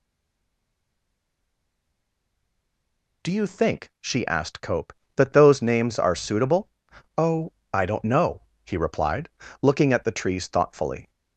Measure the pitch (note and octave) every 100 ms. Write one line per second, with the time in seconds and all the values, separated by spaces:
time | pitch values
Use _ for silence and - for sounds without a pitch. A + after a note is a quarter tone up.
0 | _ _ _ _ _ _ _ _ _ _
1 | _ _ _ _ _ _ _ _ _ _
2 | _ _ _ _ _ _ _ _ _ _
3 | _ _ E3+ G3+ G3+ - A3+ E2 - _
4 | - C3 - E2 D#2+ - - E2+ - -
5 | _ - C3+ C#3+ D3 C#3 A#2 A#2 A#2 A2
6 | F2+ E2+ - G#2+ C3 F3 - _ _ -
7 | _ - E3 E3 D#3+ _ _ G2 F#2 G#2+
8 | A2 C3+ D#3+ D2+ _ _ - F#2 D#2+ -
9 | D2+ G2 E3 _ - - C3 D3 C#3+ B2
10 | - - G2 F#2 - F2+ F2+ - D2 B1+
11 | - _ _